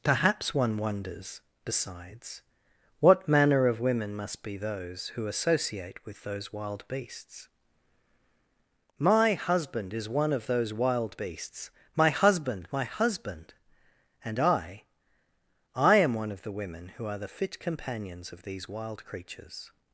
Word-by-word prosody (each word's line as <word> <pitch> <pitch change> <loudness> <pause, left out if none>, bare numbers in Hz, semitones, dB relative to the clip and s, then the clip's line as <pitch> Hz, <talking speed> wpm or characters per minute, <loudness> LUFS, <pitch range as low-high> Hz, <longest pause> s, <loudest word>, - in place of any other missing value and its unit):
Perhaps 155 +6 +3
one 120 -6 +2
wonders, 100 -4 -6 0.2
besides, 90 +4 -5 0.6
what 185 -2 +7
manner 145 -3 +6
of 115 -2 +1
women 115 -4 -1
must 105 -1 -7
be 105 -3 -8
those 95 -4 -6
who 115 -3 -6
associate 105 - -1
with 105 - -14
those 100 0 -7
wild 105 -1 -8
beasts. 130 -3 -10 1.5
My 215 +6 +5
husband 140 - -2
is 110 -1 -5
one 150 +4 +1
of 120 -5 -3
those 120 -3 0
wild 120 -3 -1
beasts! - - -8 0.3
my 160 0 +7
husband! 145 - +2
my 135 -1 -1
husband! 115 - -3 0.7
and - - -5
I - - +1 0.9
I 210 - +8
am 165 - +5
one 110 -1 -4
of 100 -1 -12
the 105 - -7
women 90 -4 -9
who 115 - -8
are 105 -1 -5
the 100 0 -8
fit 195 - -6
companions 110 - -7
of 85 +1 -17
these 95 -1 -9
wild 110 +1 -8
creatures." 90 - -12
110 Hz, 140 wpm, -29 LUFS, 100-145 Hz, 1.5 s, I